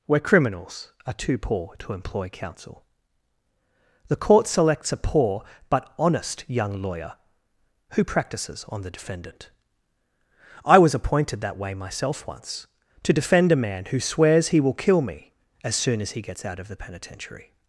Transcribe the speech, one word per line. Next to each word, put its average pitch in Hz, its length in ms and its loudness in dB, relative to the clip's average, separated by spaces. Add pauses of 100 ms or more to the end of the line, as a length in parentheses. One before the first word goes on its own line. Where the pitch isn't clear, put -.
Where 147 120 4
criminals 123 720 2 (120)
are 123 80 -6
too - 240 -2
poor 90 420 -4
to - 140 -10
employ 92 340 -6
counsel - 560 -14 (1200)
the 147 100 -2
Court 214 280 6
selects 156 460 2
a - 60 -4
poor 110 480 0 (240)
but 135 280 0
honest 151 520 0
young 104 320 -2
lawyer, 87 320 -8 (800)
who - 120 2
practices - 640 -4
on 104 140 -8
the 92 100 -10
defendant. - 600 -14 (1120)
I 170 140 10
was 160 140 6
appointed 143 460 -2
that 101 180 -6
way 98 160 -6
myself 98 540 -6
once - 400 -14 (360)
to - 100 2
defend 175 400 4
a 135 100 2
man 98 220 -6
who 131 160 -2
swears 160 480 4
he 160 120 4
will 135 140 2
kill 185 280 2
me 85 320 -10 (300)
as 113 120 -4
soon 113 260 -2
as 98 100 -6
he 107 140 -10
gets - 180 -12
out 92 140 -8
of 92 100 -12
the 101 80 -12
penitentiary. - 760 -16 (160)